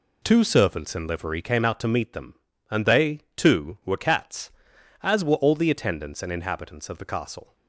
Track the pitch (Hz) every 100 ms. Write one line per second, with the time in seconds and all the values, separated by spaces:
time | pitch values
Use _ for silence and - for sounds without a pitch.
0 | _ _ - 233 220 127 95 85 76 90
1 | 80 82 82 80 - 120 113 110 113 120
2 | 113 - 64 _ _ _ _ 107 107 120
3 | 156 151 _ - 165 95 73 101 - 95
4 | - 139 - - - _ _ _ _ _
5 | 185 208 160 151 139 151 165 - 107 80
6 | 76 73 90 87 87 85 85 78 - 87
7 | - 92 73 - - _